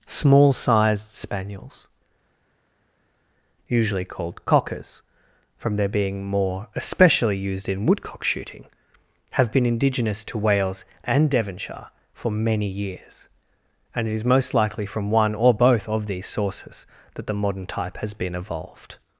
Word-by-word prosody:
Small 140 -1 +8
sized 110 -4 +2
Spaniels, 100 -2 -6 1.8
usually 110 -6 0
called 85 -1 -9
Cockers, - - 0 0.5
from 110 -3 -3
their 100 -1 +1
being 100 -1 -2
more 100 +1 -2
especially 125 - +5
used 95 0 -5
in 95 +1 -2
woodcock - - -1
shooting, - - -3 0.6
have 120 -4 +1
been 130 -2 +3
indigenous 120 -3 0
to 115 - -6
Wales 100 -3 0 0.2
and 150 +2 +3
Devonshire 100 -8 -3 0.3
for 120 - -4
many 110 -1 -1
years, 95 -1 -8 0.7
and 115 -1 -1
it 110 - -3
is 110 0 -3
most 130 +1 +3
likely 110 -2 +1
from 100 +1 -5
one 110 -1 +3
or 120 +3 +5
both 120 -1 +3
of 110 0 -2
these 95 -2 -4
sources 100 -2 -2 0.3
that - - -10
the 105 - -2
modern 100 -2 -3
type 90 -1 -6
has 105 0 -5
been 90 -3 -5
evolved. 85 -3 -9
105 Hz, 140 wpm, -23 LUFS, 100-115 Hz, 1.8 s, Small